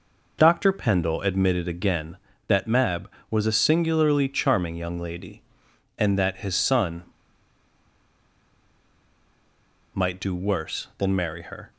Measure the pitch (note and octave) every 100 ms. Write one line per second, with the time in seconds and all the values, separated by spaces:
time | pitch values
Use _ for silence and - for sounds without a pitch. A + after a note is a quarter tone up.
0 | _ _ _ - D#3+ F3 G3 F#3+ A#2+ F#2+
1 | E2 D#2+ F#2+ F#2+ F#2+ F2+ E2+ F2 G2 E2+
2 | D#2 F2 _ _ - G2 G#2+ A#2+ A2+ F2
3 | F#2 - _ A2 A2 - - E3 E3 D#3+
4 | D#3 D3 C#3 - C#3+ G#2+ E2+ E2 E2+ F2
5 | E2+ E2+ F2 A2 _ _ _ _ _ -
6 | G#2+ G2 F#2+ - G2 - - C3 F2+ E2+
7 | - _ _ _ _ _ _ _ _ _
8 | _ _ _ _ _ _ _ _ _ _
9 | _ _ _ _ _ _ _ _ _ G2+
10 | F#2 F#2 G2 F2+ G2 F2+ D#2 - - -
11 | G2 F#2+ E2+ E2+ - - -